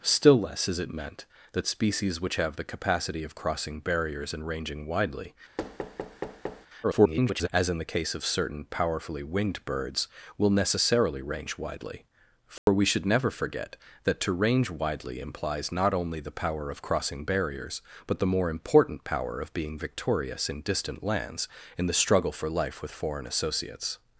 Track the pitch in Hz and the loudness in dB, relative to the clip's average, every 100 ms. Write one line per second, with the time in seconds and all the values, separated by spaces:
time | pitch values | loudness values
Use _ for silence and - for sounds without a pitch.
0 | - - 147 131 90 - - 85 71 78 | 2 8 10 10 4 -2 -2 -2 -4 -6
1 | 73 - - - - 92 - - 110 - | -8 -10 -20 -20 -6 -4 -4 0 0 2
2 | 98 82 90 - 80 - - - 98 87 | -2 -2 -2 0 0 -2 -8 -2 0 2
3 | - 80 85 - 80 80 - 78 87 85 | 0 -6 -8 -4 -4 -2 -6 -6 -2 0
4 | 80 73 71 80 78 80 78 73 76 87 | 0 -4 -6 -6 -6 -6 -6 -8 -4 0
5 | 101 - - _ - - - - - - | 0 -2 -12 _ -12 -10 -10 -10 -12 -10
6 | - - - - - - - - 107 98 | -12 -10 -12 -8 -12 -12 -20 -4 -2 4
7 | 104 - 127 92 - 90 90 85 82 87 | 4 4 -2 -2 -2 0 0 -2 -2 -4
8 | 80 82 - - 69 73 73 - 85 80 | -4 -6 -4 -2 -2 -4 -8 -2 -2 -2
9 | - 73 73 92 104 - - 67 65 65 | -6 -8 -4 -2 -2 -4 -4 -4 -4 -6
10 | - - - - 101 101 92 95 - 120 | -6 -12 -20 2 4 4 4 2 4 4
11 | 98 69 69 76 76 - 78 - - - | 4 0 -4 -6 -6 -6 -6 -6 -10 -10
12 | _ _ _ _ _ - - 98 98 104 | _ _ _ _ _ 2 4 6 4 4
13 | 95 117 123 - 73 - - - - - | 4 4 2 -2 -4 -4 -8 -12 -20 -4
14 | - 87 - 87 107 127 120 78 78 76 | -2 0 0 2 4 4 2 0 -2 -2
15 | 65 62 71 - 76 76 71 87 98 92 | -6 -6 -8 -6 -4 -2 -2 2 4 4
16 | 85 80 76 - 85 78 71 71 - 82 | 0 -4 -6 -4 -2 -2 -4 -8 0 0
17 | - 71 76 95 82 69 62 - - - | 0 -4 -2 0 0 -4 -8 -10 -12 -20
18 | - - 95 92 87 80 - 151 - 73 | -4 2 4 4 2 -2 6 8 8 -4
19 | - 69 64 62 76 - 76 76 76 - | -4 -2 -2 -6 -6 -4 -4 -6 -8 -4
20 | - 98 67 62 - 76 87 95 - - | 0 0 -2 -4 -6 -4 -2 -2 -4 -6
21 | 101 104 55 - - - - - 90 82 | -2 -2 -2 -8 -8 -10 -14 -2 0 2
22 | - 98 78 - 80 82 71 - 76 - | 6 6 4 -4 -2 0 -2 -4 -12 -6
23 | 78 73 62 - 78 - - - - - | -4 -4 -4 -2 -2 -2 -6 -8 -8 -10
24 | _ | _